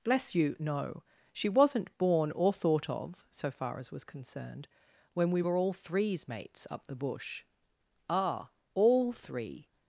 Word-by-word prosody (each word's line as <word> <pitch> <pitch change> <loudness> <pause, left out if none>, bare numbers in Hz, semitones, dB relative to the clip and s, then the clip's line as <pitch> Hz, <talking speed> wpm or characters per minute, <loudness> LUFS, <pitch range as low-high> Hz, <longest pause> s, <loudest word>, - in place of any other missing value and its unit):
"Bless 260 -1 +2
you, 155 -4 +3
no! 155 +2 -4 0.3
She 210 - 0
wasn't 265 -2 +5
born 165 -4 +3
or 190 +3 +4
thought 160 -5 +2
of, 180 +1 -7
so 145 - -4
far 130 -1 -6
as 130 - -11
was - - -9
concerned, 60 - -11 0.5
when 175 0 +2
we 180 0 +3
were 175 0 +2
all 185 +1 +2
threes 190 0 -2
mates 115 -5 -10
up - - -10
the 135 - -8
bush." 135 0 -6 0.7
"Ah, 185 +1 0 0.2
all 245 +5 +6
three!" 120 - -9
175 Hz, 160 wpm, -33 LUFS, 145-195 Hz, 0.7 s, all